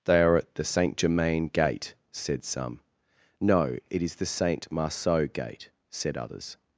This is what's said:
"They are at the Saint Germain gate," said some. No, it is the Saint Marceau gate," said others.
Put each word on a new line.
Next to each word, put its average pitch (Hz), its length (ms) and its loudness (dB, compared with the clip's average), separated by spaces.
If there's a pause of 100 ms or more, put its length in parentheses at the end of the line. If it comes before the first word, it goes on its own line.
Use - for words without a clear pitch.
"They 87 180 6
are 85 120 6
at - 200 -2
the 76 80 -4
Saint 87 340 0
Germain 82 500 2
gate," 76 460 0 (180)
said - 320 -4
some. 62 360 -8 (600)
No, 85 360 2 (120)
it 90 120 -2
is 85 140 -4
the 95 100 -4
Saint 87 460 -2
Marceau 80 560 0
gate," - 440 -10 (180)
said - 260 -6
others. - 440 -12 (180)